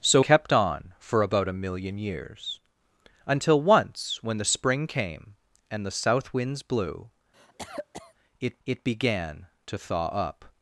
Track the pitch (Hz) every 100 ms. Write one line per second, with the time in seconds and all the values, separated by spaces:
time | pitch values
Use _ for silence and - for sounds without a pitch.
0 | - 139 127 156 - 123 95 73 92 -
1 | - 113 101 101 95 92 95 92 95 101
2 | 104 80 67 - - - _ _ _ _
3 | _ _ - 139 - 151 160 214 98 -
4 | - - 113 110 104 - 135 135 156 139
5 | 95 76 - - _ _ _ 107 98 -
6 | 117 127 - 131 127 139 - 120 85 82
7 | 113 _ _ _ _ - - 698 605 -
8 | - _ _ _ 123 _ - 123 - 110
9 | 127 101 82 76 92 _ - 98 - 87
10 | 80 101 85 - - _